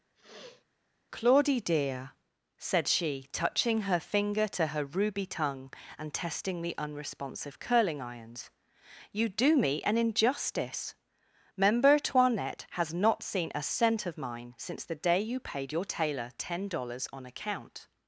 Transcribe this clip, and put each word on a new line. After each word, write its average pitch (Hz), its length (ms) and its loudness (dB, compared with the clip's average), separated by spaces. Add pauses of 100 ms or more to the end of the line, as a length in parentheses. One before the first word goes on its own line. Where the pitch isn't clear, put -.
(1120)
"Claudie, 262 500 4
dear," 139 520 0 (440)
said 165 300 0
she, 139 460 -2
touching 220 500 0
her 196 160 2
finger 208 480 0
to 160 220 0
her 147 160 -2
ruby 196 420 -2
tongue 135 440 -4 (280)
and 151 160 -6
testing 170 480 -4
the 170 160 -4
unresponsive 147 800 -6
curling 190 420 2
irons, 120 480 -10 (640)
"you 220 160 2
do 285 280 4
me 151 260 4
an 220 140 2
injustice. 220 1000 0 (640)
Member. 240 420 6
Toinette 247 720 2
has 165 240 -2
not 202 280 2
seen 170 320 -4
a 147 60 -2
cent 226 460 0
of 165 100 -4
mine 120 400 -8
since - 280 -8
the 165 100 -6
day 175 260 2
you 233 180 -4
paid 139 360 -6
your 175 120 -2
tailor 139 520 -2
ten 185 320 -4
dollars 127 440 -4
on 131 140 -10
account." - 600 -8 (180)